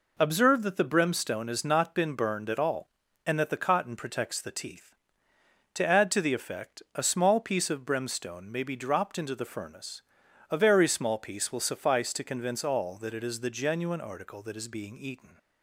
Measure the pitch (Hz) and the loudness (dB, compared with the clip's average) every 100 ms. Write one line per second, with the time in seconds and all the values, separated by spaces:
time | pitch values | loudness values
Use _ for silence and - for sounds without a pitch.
0 | _ _ 156 165 254 269 208 180 147 156 | _ _ 2 6 6 6 0 0 2 4
1 | 170 170 - 110 117 117 147 156 165 - | 2 0 -2 -4 -2 -4 2 2 4 0
2 | 160 127 110 107 107 113 160 92 - _ | -2 0 -2 -2 -2 0 0 -2 -8 _
3 | _ _ - 156 151 143 - 180 123 120 | _ _ -2 0 0 0 2 2 0 -10
4 | 123 - 117 - - - - - - _ | -6 -4 -4 -6 -8 -10 -10 -14 -20 _
5 | _ _ _ _ _ _ _ - 170 185 | _ _ _ _ _ _ _ -2 4 6
6 | 202 214 156 123 - 92 - - - - | 6 2 2 0 -2 -10 -10 -18 -12 -2
7 | 127 180 185 220 226 190 - 147 131 135 | 0 4 4 4 2 -2 0 -4 -2 -2
8 | 127 - 92 87 98 120 131 127 127 151 | -2 -6 -8 -12 -8 -6 -6 -6 0 0
9 | 202 - 147 120 123 - 80 87 - - | 0 -6 -6 -6 -6 -6 -10 -12 -14 -16
10 | _ _ _ _ - 156 214 202 165 - | _ _ _ _ -6 4 6 8 6 4
11 | 120 110 - 101 - 123 - 131 147 127 | 0 -2 -4 -6 -4 -2 -4 0 2 2
12 | 120 - 135 127 120 120 151 127 90 98 | 2 -6 -6 -4 -4 -4 -2 -2 -2 -6
13 | 110 110 120 117 123 113 143 165 170 170 | -8 -6 -6 -4 -6 -2 -2 -2 -2 -4
14 | 117 92 95 104 110 110 113 110 101 120 | -6 -10 -12 -12 -10 -10 -8 -8 -10 -10
15 | 135 127 - 87 _ _ | -10 -10 -16 -20 _ _